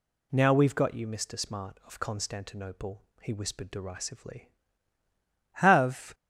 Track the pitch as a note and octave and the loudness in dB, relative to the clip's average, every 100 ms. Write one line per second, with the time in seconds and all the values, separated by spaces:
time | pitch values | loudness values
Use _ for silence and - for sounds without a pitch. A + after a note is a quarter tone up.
0 | _ _ _ C3 C3+ C#3 C#3+ - C#3 A#2 | _ _ _ 4 6 6 4 4 0 0
1 | A2 A2 - A#2 - G#2 F#2+ - - - | -6 -6 -8 -8 -8 -8 -8 -14 -20 -10
2 | - G#2 - G#2 G2 G#2 F#2+ F2+ G2 G2+ | -6 -6 -6 -8 -10 -10 -10 -8 -10 -10
3 | _ _ - G#2 G2+ - F#2 G#2 F#2 F2+ | _ _ -8 -6 -8 -8 -10 -10 -10 -10
4 | - A2+ - A#2+ _ _ _ _ _ _ | -12 -12 -14 -16 _ _ _ _ _ _
5 | _ _ _ _ _ - F#3 F3 B2+ C3 | _ _ _ _ _ 4 6 6 4 -2
6 | - - | -16 -20